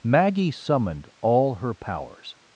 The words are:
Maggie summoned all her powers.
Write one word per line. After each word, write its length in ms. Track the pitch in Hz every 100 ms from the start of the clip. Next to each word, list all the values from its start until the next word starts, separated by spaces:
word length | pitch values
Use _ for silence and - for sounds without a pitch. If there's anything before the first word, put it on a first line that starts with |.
Maggie 460 | 113 143 190 196 180
summoned 580 | - - 143 101 76 - _
all 320 | 117 120 135 107
her 140 | 120
powers. 600 | 110 - 85 67 - - - _